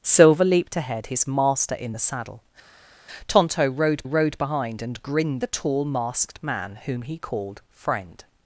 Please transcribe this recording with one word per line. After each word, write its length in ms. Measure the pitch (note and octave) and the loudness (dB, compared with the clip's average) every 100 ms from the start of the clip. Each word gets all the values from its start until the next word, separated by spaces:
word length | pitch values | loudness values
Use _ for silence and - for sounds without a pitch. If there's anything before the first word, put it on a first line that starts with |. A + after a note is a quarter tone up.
Silver 420 | - - D#3+ D#3 | 2 8 8 8
leaped 300 | F#3 F3+ - | 4 2 0
ahead, 320 | F3 B2+ A2+ A2 | -6 -6 -8 -6
his 200 | B2+ - | -6 -2
master 480 | C#3 C3+ C#3 - | 2 2 0 -4
in 180 | - A#2+ | -6 -6
the 80 | A2+ | -8
saddle. 420 | - C3 G#2+ G#2 _ - - - - - - - - | -6 -8 -10 -14 _ -20 -20 -20 -20 -20 -20 -16 4
Tonto 400 | G#3 E3 - C#3 | 4 4 2 0
rode 360 | C3 D#3 D3+ | 2 0 0
rode 360 | C3 D#3 D#3 - | 0 2 2 0
behind 420 | C#3 D3+ A#2 A2 | -2 -2 -4 -6
and 220 | A#2 A#2+ | -8 -8
grinned 420 | - D3 D#3+ C3 | -4 -2 0 -2
the 100 | B3 | -4
tall 380 | - D3+ C#3 | -4 -2 -2
masked 560 | C#3+ C3+ A#2 - - - | -2 -2 -4 -4 -6 -6
man 380 | D3+ A#2 F#2+ G#2 | -8 -6 -8 -10
whom 180 | - B2 | -8 -6
he 140 | A#2+ D#3+ | -6 -10
called 440 | - A2+ G2 G2 _ | -6 -6 -6 -12 _
"friend." 540 | _ - A#2 F2+ - - _ | _ -4 -4 -6 -20 -20 _